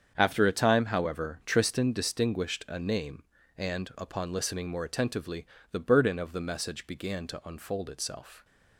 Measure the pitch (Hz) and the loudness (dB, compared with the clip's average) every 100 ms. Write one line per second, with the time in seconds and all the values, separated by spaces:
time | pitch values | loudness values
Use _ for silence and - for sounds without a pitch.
0 | _ - 98 - 101 - 117 113 113 104 | _ 2 4 6 4 6 4 4 4 0
1 | 85 78 78 80 - 117 110 - 127 107 | -2 -2 -6 -6 2 2 4 2 0 0
2 | - - 117 92 87 - - 87 87 113 | -2 0 0 2 -2 -4 -6 -4 -2 -2
3 | 73 85 _ _ _ - 95 90 92 - | -4 -10 _ _ _ -6 -4 -4 -6 -8
4 | 90 - 87 92 - 90 90 85 82 - | -6 -4 -2 -2 -2 -4 -4 -4 -4 -2
5 | 123 107 85 85 - - - 95 82 131 | -2 -2 -6 -10 -10 -20 -8 -8 6 6
6 | 123 87 85 87 85 82 - 78 - 87 | 8 0 -4 -4 -4 -4 -6 -8 -10 -8
7 | 92 95 82 - 82 82 - 98 80 67 | -4 -4 -6 -10 -10 -14 -6 -6 -6 -6
8 | - - - - _ _ _ | -8 -8 -14 -20 _ _ _